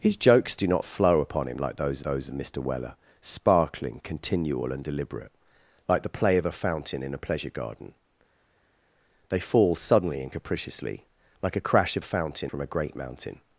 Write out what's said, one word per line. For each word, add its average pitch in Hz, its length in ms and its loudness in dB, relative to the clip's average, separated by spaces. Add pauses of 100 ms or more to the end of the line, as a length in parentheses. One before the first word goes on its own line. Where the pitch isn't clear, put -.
His 214 160 2
jokes 127 380 6
do - 100 -2
not 90 180 2
flow 87 380 4
upon 69 260 -2
him 62 100 -8
like 67 180 -4
those 71 260 -4
those 69 260 -4
of 67 60 -10
Mister 69 260 -6
Weller, 65 380 -6 (240)
sparkling, 76 840 2
continual, 73 720 -2
and 69 100 -8
deliberate, 69 480 -8 (560)
like 90 160 2
the - 60 -8
play 95 280 2
of 82 80 2
a 87 60 0
fountain 78 500 -4
in 67 140 -6
a - 100 -12
pleasure 76 240 -4
garden; 53 440 -10 (1400)
they 95 100 0
fall 92 360 4
suddenly 87 480 2
and 65 100 -10
capriciously, - 760 -6 (380)
like 95 140 -2
a 95 100 -4
crash 98 300 4
of 90 80 -4
fountain 78 500 -4
from 71 160 -6
a 67 60 -6
great 78 280 -4
mountain. 64 440 -12 (180)